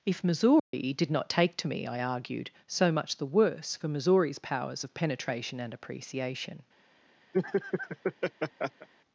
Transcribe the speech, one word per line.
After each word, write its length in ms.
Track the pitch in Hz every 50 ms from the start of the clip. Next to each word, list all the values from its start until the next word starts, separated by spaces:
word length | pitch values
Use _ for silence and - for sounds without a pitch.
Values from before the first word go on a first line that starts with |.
| _
If 200 | 202 180 - -
Missouri 680 | 175 165 - - 240 285 320 - _ - 127 - 131 135
did 180 | - 175 127
not 180 | 151 139 - -
take 280 | - 170 175 175 -
to 100 | - -
me, 180 | 151 - - -
I 160 | 123 120 120 123
argued, 460 | 127 127 123 113 - 123 117 127 - _ - _
so 260 | - - - 185 175
much 260 | 160 156 - - -
the 80 | - 151
worse 500 | 135 143 208 220 175 - 160 160 - -
for 120 | - -
Missouri's 520 | 156 147 147 123 180 185 190 175 143 143 -
powers 440 | - - 143 123 135 135 127 -
of 120 | - 131 _
penetration 640 | - 175 156 127 - - - 123 117 123 - 131 127
and 140 | 123 117 120
appreciation. 880 | - - - 127 131 131 - - 131 127 127 131 - - - - - - _ _ _ _ _ _ _ _ _ _ _ _ _ - 185 180 - - 196 - - - - - - - _ _ - - _ - 165 _ _ 156 151 _ _ 147 143 _ _ - _ _ _ _ _